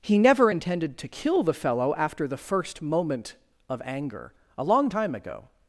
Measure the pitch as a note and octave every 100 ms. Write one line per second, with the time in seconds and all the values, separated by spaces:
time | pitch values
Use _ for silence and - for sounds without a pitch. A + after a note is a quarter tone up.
0 | - G#3 A#3+ C4+ A#3 E3+ F3+ F3+ D#3+ C3
1 | C#3 - D4 F4+ F3 - C#3 A#2+ B2+ D3+
2 | D3+ - C#3+ C3 - G3 - - D3+ D#3+
3 | E3 C3 A2 - _ _ _ B2 B2 C3+
4 | C#3+ G#2 B1 _ _ - D3 A#3+ C#4+ G3+
5 | G#3 A2+ - A1+ - _